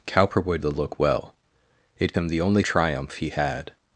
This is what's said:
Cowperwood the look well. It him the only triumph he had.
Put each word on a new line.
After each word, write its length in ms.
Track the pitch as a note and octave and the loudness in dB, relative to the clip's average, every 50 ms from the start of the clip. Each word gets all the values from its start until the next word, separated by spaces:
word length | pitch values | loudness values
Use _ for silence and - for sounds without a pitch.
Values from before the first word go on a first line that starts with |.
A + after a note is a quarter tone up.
| _ | _
Cowperwood 560 | - - F#2+ G2 G2 - G2+ F2 F2+ F2 D#2 | 2 4 4 4 4 2 -2 0 0 -2 -2
the 100 | C#2+ D2 | -2 -2
look 300 | D2 D#2 D2 C#2 - - | -2 -2 -4 -4 0 0
well. 340 | D2 D2 C2 - - - _ _ _ _ _ _ _ _ _ _ _ _ _ _ | 2 2 2 0 -4 -10 _ _ _ _ _ _ _ _ _ _ _ _ _ _
It 140 | F#2+ F2 | -2 0
him 160 | - F#2+ E2+ E2 | 0 -2 -2 0
the 120 | E2 E2 | 0 0
only 240 | E2 G2 G#2 G#2 | 2 2 2 2
triumph 540 | F#2+ - - F2+ E2 D#2+ C#2+ C2 C2+ C2+ - | 2 2 2 2 2 2 0 -2 -4 -8 -8
he 140 | - D#2+ D2+ | -6 -6 -4
had. 420 | - - D2 C#2 B1+ C2 - - _ _ _ _ _ | -2 -2 -2 -2 -2 -6 -10 -12 _ _ _ _ _